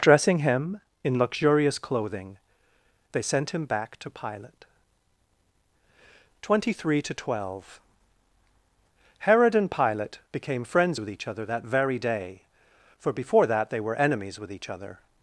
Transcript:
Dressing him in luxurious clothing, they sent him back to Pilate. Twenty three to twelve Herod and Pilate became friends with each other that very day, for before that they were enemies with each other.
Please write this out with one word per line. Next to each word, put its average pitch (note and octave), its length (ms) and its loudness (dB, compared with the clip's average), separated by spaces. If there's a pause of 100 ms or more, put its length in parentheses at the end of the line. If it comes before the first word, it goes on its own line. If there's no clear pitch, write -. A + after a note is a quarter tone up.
Dressing D#3+ 380 6
him D3 420 0 (220)
in B2+ 160 2
luxurious D3 580 2
clothing, G2 600 -6 (720)
they B2 100 -2
sent D3 300 -2
him D#3+ 140 -4
back A2 320 -4
to - 120 -14
Pilate. G#2+ 560 -12 (1800)
Twenty G#3+ 340 2
three D3 280 0
to - 100 -8
twelve G2 680 -8 (1400)
Herod A3+ 340 4
and G3+ 160 2
Pilate G#2+ 480 -2 (140)
became C3 320 -4
friends F3 360 0
with G#2+ 120 -6
each G2 180 -10
other G#2+ 200 -6
that A2+ 180 -4
very C3 340 0
day, G2+ 440 -4 (580)
for D3+ 100 -2
before D#3 360 2
that A2 240 0
they A#2 100 -4
were A2 160 -4
enemies A2+ 420 -2
with G2+ 140 -12
each - 160 -12
other. F#2+ 320 -12 (220)